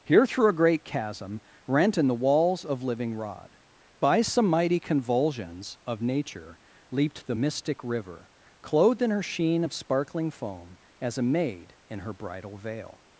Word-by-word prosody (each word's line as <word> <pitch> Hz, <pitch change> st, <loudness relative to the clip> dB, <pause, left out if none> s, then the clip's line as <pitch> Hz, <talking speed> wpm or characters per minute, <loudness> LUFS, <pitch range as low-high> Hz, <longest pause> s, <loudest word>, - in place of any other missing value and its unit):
Here -, -, +7 dB
through 225 Hz, -3 st, +4 dB
a -, -, +3 dB
great 165 Hz, -1 st, +3 dB
chasm 105 Hz, 0 st, -7 dB, 0.3 s
rent 170 Hz, +10 st, +3 dB
in 145 Hz, -4 st, +4 dB
the 125 Hz, -, +3 dB
walls 155 Hz, +9 st, +3 dB
of 140 Hz, -3 st, -4 dB
living 120 Hz, -2 st, -3 dB
rod 105 Hz, -3 st, -10 dB, 0.5 s
by 180 Hz, +12 st, +5 dB
some 235 Hz, 0 st, +2 dB
mighty 170 Hz, 0 st, +3 dB
convulsions 120 Hz, -, -2 dB
of 120 Hz, -3 st, -5 dB
Nature 120 Hz, -, -4 dB, 0.3 s
leaped 145 Hz, +3 st, -2 dB
the 125 Hz, -, -3 dB
mystic 145 Hz, +4 st, -3 dB
river, 110 Hz, -9 st, -7 dB, 0.3 s
clothed 225 Hz, +12 st, +4 dB
in 240 Hz, -3 st, +2 dB
her 205 Hz, -1 st, -1 dB
sheen 165 Hz, -1 st, 0 dB
of 165 Hz, -4 st, -2 dB
sparkling 145 Hz, +4 st, -2 dB
foam 90 Hz, -, -12 dB, 0.2 s
as 120 Hz, -2 st, -5 dB
a -, -, -2 dB
maid 125 Hz, -, -1 dB
in -, -, -9 dB
her -, -, -9 dB
bridal 100 Hz, +3 st, -12 dB
veil. 110 Hz, +2 st, -11 dB
135 Hz, 165 wpm, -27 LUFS, 110-165 Hz, 0.5 s, Here